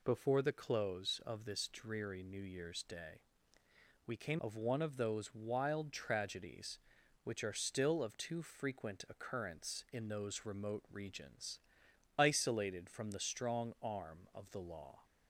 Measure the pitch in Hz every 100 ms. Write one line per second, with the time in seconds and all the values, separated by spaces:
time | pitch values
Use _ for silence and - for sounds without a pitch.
0 | - 120 - 135 135 - - 117 101 92
1 | 95 - - 110 110 101 - - 110 110
2 | 104 92 92 98 98 92 85 87 - 87
3 | 80 - _ _ _ - _ - - _
4 | - 117 - 160 110 107 113 135 160 131
5 | 113 107 104 110 110 123 139 156 151 -
6 | - 110 101 92 90 50 - - - -
7 | _ _ - 113 110 - - - 139 165
8 | 113 - - 165 156 - 139 127 110 98
9 | - - - 127 101 80 - - - 123
10 | 107 104 104 - 113 98 104 104 - 101
11 | 98 - 71 - - - _ - - _
12 | _ - 147 147 - 113 101 92 87 -
13 | 107 98 - - 123 120 117 - 113 101
14 | 80 82 98 - 101 101 87 80 71 -
15 | - _